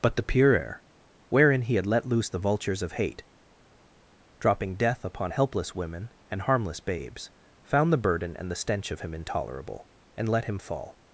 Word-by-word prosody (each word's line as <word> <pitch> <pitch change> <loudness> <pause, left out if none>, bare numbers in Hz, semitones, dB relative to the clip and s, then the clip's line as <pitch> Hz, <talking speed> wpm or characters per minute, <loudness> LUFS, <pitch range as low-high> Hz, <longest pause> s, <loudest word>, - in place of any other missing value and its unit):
But 120 -1 +3
the - - 0
pure 135 0 +6
Air, - - -3 0.5
wherein 135 0 +7
he 120 0 0
had 95 - +1
let 115 +4 +2
loose 115 -4 +1
the 95 - -5
vultures 100 0 -1
of 90 - -5
hate, - - -3 1.2
dropping 100 -2 +1
death 120 +3 0
upon 90 0 -5
helpless 135 +4 -1
women 90 +5 -8 0.2
and 95 - -4
harmless 120 0 +1
babes, - - -7 0.3
found 150 +4 +3
the 130 -8 +3
burden 85 -3 0
and 90 -1 -7
the - - -5
stench 100 +1 -2
of - - -7
him 80 -3 -8
intolerable, 65 -5 -7 0.3
and 110 +1 -3
let 115 +1 +2
him 100 -3 -5
fall. - - -10
105 Hz, 185 wpm, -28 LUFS, 90-120 Hz, 1.2 s, wherein